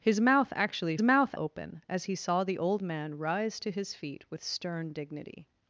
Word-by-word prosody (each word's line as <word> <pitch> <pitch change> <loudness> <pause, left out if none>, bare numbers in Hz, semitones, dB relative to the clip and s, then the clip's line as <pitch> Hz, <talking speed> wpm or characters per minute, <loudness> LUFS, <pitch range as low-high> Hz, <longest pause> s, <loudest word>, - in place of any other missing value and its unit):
His 220 -2 +4
mouth 260 +2 +6
actually 180 -5 0
mouth 260 +3 +6
open 155 +1 -7
as 185 -1 -2
he 195 -1 -3
saw 180 +1 +1
the 190 -2 -2
old 195 +4 +1
man 155 -3 -5
rise 185 +8 -2
to 215 -1 -4
his 200 0 -5
feet 145 -3 -10
with 160 - -11
stern 165 -3 -4
dignity. 150 -1 -11
180 Hz, 190 wpm, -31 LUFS, 160-210 Hz, -, mouth